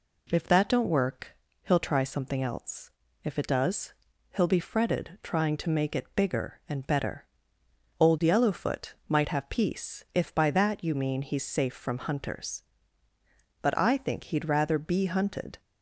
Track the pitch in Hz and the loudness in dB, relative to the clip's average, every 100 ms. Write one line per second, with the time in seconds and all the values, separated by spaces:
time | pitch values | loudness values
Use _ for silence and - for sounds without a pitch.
0 | _ _ - 170 - 180 202 240 220 156 | _ _ -2 -2 4 4 4 0 2 2
1 | 127 - - _ _ _ - 175 - 139 | 0 -4 -20 _ _ _ 2 2 4 0
2 | 135 143 131 135 131 120 - - - _ | 0 -4 -4 -4 -4 -6 -10 -16 -20 _
3 | _ _ 156 - - 131 139 - - _ | _ _ -6 -4 0 2 2 -2 -10 _
4 | _ _ _ - 175 180 - 220 226 151 | _ _ _ 0 2 2 0 -2 0 -2
5 | - 180 - 165 156 151 - 160 151 143 | -4 -14 -4 -2 0 -2 0 0 0 -4
6 | - - 196 117 87 - - 143 135 143 | -4 -2 0 -2 -6 -12 -8 -8 -2 -2
7 | 110 - _ _ _ _ _ _ _ _ | -2 -6 _ _ _ _ _ _ _ _
8 | 160 160 160 202 240 180 - - - - | 4 6 4 4 2 0 -4 -6 -10 -20
9 | _ 151 147 143 - - 208 - - - | _ 0 0 -4 -4 0 0 -2 -12 -16
10 | _ 175 170 - 156 160 208 208 165 139 | _ -2 0 2 2 2 0 0 -2 -2
11 | 135 131 139 139 - - 131 - - 127 | 0 -2 -2 -4 -2 -2 -2 -4 -6 -6
12 | - 143 - - - - _ _ _ _ | -4 -4 -6 -8 -10 -12 _ _ _ _
13 | _ _ _ _ _ _ 139 - 196 269 | _ _ _ _ _ _ -2 0 0 0
14 | - 151 - 156 151 147 151 156 156 175 | -2 -6 -4 -4 0 0 2 -2 0 -2
15 | 190 185 202 - - - _ _ | 0 0 -2 -4 -10 -14 _ _